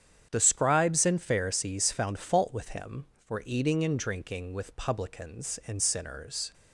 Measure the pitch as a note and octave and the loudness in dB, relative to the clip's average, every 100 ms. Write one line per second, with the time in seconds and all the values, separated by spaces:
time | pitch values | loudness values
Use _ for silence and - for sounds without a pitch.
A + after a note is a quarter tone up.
0 | _ - - A#2 - - C3 D3+ E3+ D#3+ | _ -20 -4 4 4 4 4 6 6 4
1 | F3 F3 - A2 F#2 - G2 F#2+ - - | 4 2 2 0 2 -2 -2 0 0 0
2 | G2+ G2+ - F3 - A#2 - - G#2 A#2 | -2 -2 2 2 2 -4 -8 -10 -8 -10
3 | C#3+ _ _ G#2+ - B2 C#3+ D#3+ D#3+ C#3 | -12 _ _ -6 -2 0 2 2 2 0
4 | - F#2 - F#2 F2+ F#2+ - - - A2 | -2 -4 -6 -8 -6 -8 -8 -6 -2 -2
5 | - - E2 G#2 C3+ - - G#2 - F2 | -4 -8 -12 -10 -8 -8 -6 0 0 0
6 | E2+ C2+ - - - - _ | -6 -12 -8 -8 -8 -10 _